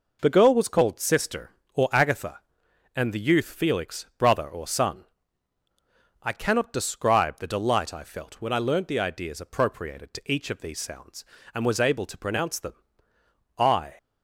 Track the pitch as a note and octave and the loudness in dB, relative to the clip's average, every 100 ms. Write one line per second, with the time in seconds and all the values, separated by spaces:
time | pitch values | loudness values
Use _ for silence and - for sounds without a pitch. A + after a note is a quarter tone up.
0 | _ _ D3 F3 A#3+ A#3+ - - A2+ - | _ _ 4 8 8 6 2 2 2 0
1 | - D3+ - D2+ B1 _ _ - C3 B2+ | 0 0 0 -10 -14 _ _ -2 2 2
2 | D3 C3 F2 - _ _ _ _ _ - | 2 0 -6 -12 _ _ _ _ _ -4
3 | B2 G#2+ A2+ E3 - - E3+ G2+ D#2+ - | -2 -2 2 2 2 -4 -2 -2 -4 -12
4 | - _ A#2+ G#2 D2 E2+ D#2+ - A#2 - | -16 _ 4 4 -2 -10 -8 -2 -2 -2
5 | _ _ _ _ _ _ _ _ _ _ | _ _ _ _ _ _ _ _ _ _
6 | _ _ A#2 - - A3+ A#3 B2 - - | _ _ -8 -4 0 0 0 -4 -6 -2
7 | A#2 A2+ D#2+ - F2+ G#2 A2+ A#2 D#2+ D#2+ | 4 4 2 -4 -6 -2 0 0 -2 -10
8 | - F2+ D#2+ - A2+ A#2+ A#2 E3 F3+ C3+ | -12 -14 -14 -10 -4 -2 0 -2 -2 -2
9 | F#2 E2+ E2+ D2 F2+ - B2 - D#2+ C#2 | -2 -4 -10 -10 -10 -2 -2 -2 -12 -12
10 | - - - C#3+ - G#2+ E2 D#2 - C2+ | -16 -14 -6 -6 -4 -10 -8 -10 -12 -12
11 | - - - - - A#2 A#2+ A2+ B2 C3 | -18 -20 -20 -20 -12 -4 -2 2 0 0
12 | F#2+ - G2+ A#2 E3 - - _ _ _ | -6 -8 -6 -4 -4 -6 -10 _ _ _
13 | _ _ _ _ _ - B2 G#2+ D2 - | _ _ _ _ _ 0 2 2 -2 -18
14 | _ _ | _ _